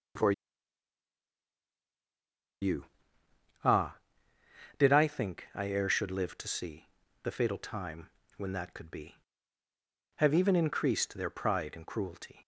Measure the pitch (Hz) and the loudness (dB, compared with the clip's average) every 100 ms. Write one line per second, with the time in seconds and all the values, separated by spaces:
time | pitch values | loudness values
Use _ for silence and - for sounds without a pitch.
0 | _ - 107 101 _ _ _ _ _ _ | _ 2 2 2 _ _ _ _ _ _
1 | _ _ _ _ _ _ _ _ _ _ | _ _ _ _ _ _ _ _ _ _
2 | _ _ _ _ _ _ 98 76 - _ | _ _ _ _ _ _ -2 -2 -6 _
3 | _ _ _ _ _ _ 127 104 78 - | _ _ _ _ _ _ 2 2 0 -10
4 | _ _ _ _ _ - - - 139 143 | _ _ _ _ _ -20 -20 2 6 6
5 | 151 - 101 87 - - 101 98 95 - | 4 0 -4 -6 -12 -6 -2 0 0 0
6 | 101 95 90 - - - 87 76 _ _ | 0 -2 -4 -4 -8 -6 -8 -10 _ _
7 | _ _ 120 - 117 98 - 104 90 80 | _ _ -8 -2 -2 -2 -6 -6 -6 -8
8 | 92 _ _ - 98 95 87 - 80 85 | -14 _ _ -8 -4 -4 -6 -10 -12 -10
9 | 76 _ _ _ _ _ _ _ _ _ | -12 _ _ _ _ _ _ _ _ _
10 | _ - 151 156 185 180 160 - 143 110 | _ 2 4 4 4 4 2 2 2 2
11 | - 98 90 - 113 92 78 82 82 113 | -2 -4 -6 0 0 0 -2 -10 -8 -4
12 | 95 85 - - | -4 -6 -18 -18